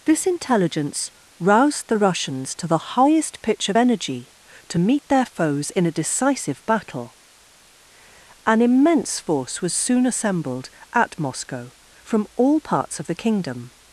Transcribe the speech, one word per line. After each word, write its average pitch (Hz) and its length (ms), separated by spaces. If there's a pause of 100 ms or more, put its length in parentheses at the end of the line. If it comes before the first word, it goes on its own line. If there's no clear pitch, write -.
This 311 200
intelligence 202 840 (280)
roused 220 480
the 220 100
Russians 165 580
to - 120
the 160 300
highest 302 460
pitch - 260
of 196 80
energy 214 580 (360)
to 175 100
meet 226 320
their 262 160
foes 147 460
in 175 160
a 160 100
decisive 254 720
battle. 147 500 (1300)
An 220 160
immense 262 600
force 139 420
was 175 100
soon 254 320
assembled 165 640 (240)
at - 260
Moscow 127 540 (320)
from 214 320
all 285 240
parts - 400
of - 80
the 165 100
kingdom. 135 580 (180)